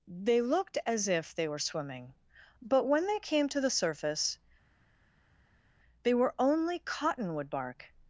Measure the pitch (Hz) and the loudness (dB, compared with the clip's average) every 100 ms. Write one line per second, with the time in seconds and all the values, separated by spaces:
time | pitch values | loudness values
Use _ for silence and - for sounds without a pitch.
0 | - 175 202 240 240 330 381 - - 226 | -14 -4 2 2 4 0 0 -4 -2 -2
1 | 196 170 160 - 160 147 - 131 143 127 | 0 0 -2 -4 -4 -2 -4 -4 -8 -10
2 | 127 - _ - - _ 214 262 254 294 | -14 -20 _ -20 -20 _ 2 2 4 2
3 | 381 415 - 302 285 285 262 - 170 151 | 2 -2 0 0 2 0 0 0 -2 -2
4 | 151 151 - - _ _ _ _ _ _ | -4 -2 -4 -6 _ _ _ _ _ _
5 | _ _ _ _ _ _ _ _ _ _ | _ _ _ _ _ _ _ _ _ _
6 | 240 247 254 - 262 320 330 349 - - | 2 4 2 4 2 4 0 -2 -6 -2
7 | 302 294 190 151 143 143 127 123 - - | -2 0 -4 -4 -4 -4 -6 -8 -18 -20